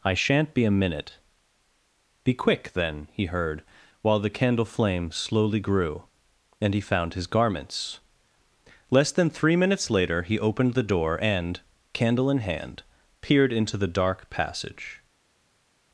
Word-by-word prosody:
I 95 -1 +2
shan't 150 +9 +2
be 125 -2 +4
a 105 - +3
minute." 95 -7 -1 1.0
"Be - - +3
quick - - 0
then!" 80 -4 -3
he 100 +3 -3
heard, 80 -3 -4 0.4
while 110 -1 +3
the 105 0 -2
candle 120 -2 +2
flame 95 -7 -1
slowly 110 +2 0
grew, 95 -6 -1 0.5
and 105 -2 +1
he 105 - 0
found 85 -5 -1
his 90 -2 -6
garments. 105 - -1 0.9
Less 135 +2 +5
than 175 +2 +3
three 155 +3 +3
minutes 190 -3 +2
later 90 -4 +2
he 110 +5 -1
opened 110 +4 +1
the 125 -4 0
door 85 -4 0
and, 90 -4 -1 0.3
candle 120 +3 +2
in 140 - +2
hand, 90 - -6 0.4
peered 135 -4 +4
into 110 -1 -1
the 100 -1 -1
dark 95 +1 -1
passage. - - -6
105 Hz, 145 wpm, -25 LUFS, 90-120 Hz, 1.0 s, Less